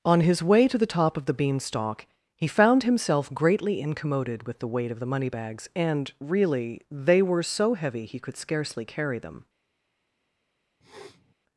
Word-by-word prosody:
On 170 0 +5
his 170 +1 +3
way 210 +9 +7
to 255 -1 -1
the 225 - +3
top 165 -4 +1
of 160 -4 -6
the 155 - 0
beanstalk 130 -7 -3 0.3
he 160 - -2
found 220 - +6
himself 185 - +1
greatly 195 +6 +2
incommoded 135 -5 -4
with 120 0 -8
the 120 - -7
weight 120 0 -3
of 120 -1 -9
the 125 - -6
money 135 0 -2
bags, 115 -2 -9
and, 155 -6 -2
really, 140 - -1
they 165 +6 +4
were 180 -3 +1
so 215 +7 +1
heavy 130 - -6
he 130 - -11
could 130 +1 -12
scarcely 150 -7 -5
carry 140 0 -4
them. 80 -6 -15
150 Hz, 165 wpm, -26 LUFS, 125-175 Hz, 0.3 s, way